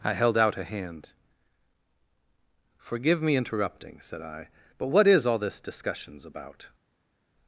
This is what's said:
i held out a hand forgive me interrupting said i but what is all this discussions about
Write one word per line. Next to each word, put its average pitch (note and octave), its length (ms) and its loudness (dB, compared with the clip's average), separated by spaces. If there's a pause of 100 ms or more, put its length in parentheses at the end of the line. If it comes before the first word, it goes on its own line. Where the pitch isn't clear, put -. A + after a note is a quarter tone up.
i A2 100 0
held A2+ 240 2
out A2 200 2
a F#2+ 60 -8
hand F2 480 -10 (1700)
forgive C#3+ 440 -2
me D#3 160 2
interrupting G2 640 -4
said - 200 -12
i D#2+ 280 -12 (280)
but B2+ 100 -4
what F#3 200 6
is E3 200 8
all A#2 120 2
this G2+ 220 -4
discussions - 640 -8
about D2 440 -16 (800)